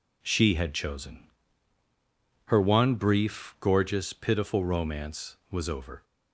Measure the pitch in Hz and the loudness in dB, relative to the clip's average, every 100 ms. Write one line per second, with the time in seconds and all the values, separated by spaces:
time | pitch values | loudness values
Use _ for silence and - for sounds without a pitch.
0 | _ _ - - 110 82 82 - 76 71 | _ _ -6 2 2 2 -2 -4 -8 -8
1 | - 80 - _ _ _ _ _ _ _ | -12 -18 -20 _ _ _ _ _ _ _
2 | _ _ _ _ - 110 95 107 127 113 | _ _ _ _ 2 4 6 4 4 2
3 | 101 104 104 - - _ 101 95 92 101 | 2 2 0 -6 -18 _ 2 2 2 -2
4 | - - - 104 101 101 90 87 80 73 | -6 -8 -2 -2 0 -2 0 -2 -2 -6
5 | 76 76 - - _ 92 80 71 67 67 | -8 -12 -16 -18 _ -6 -4 -6 -10 -18
6 | _ _ _ | _ _ _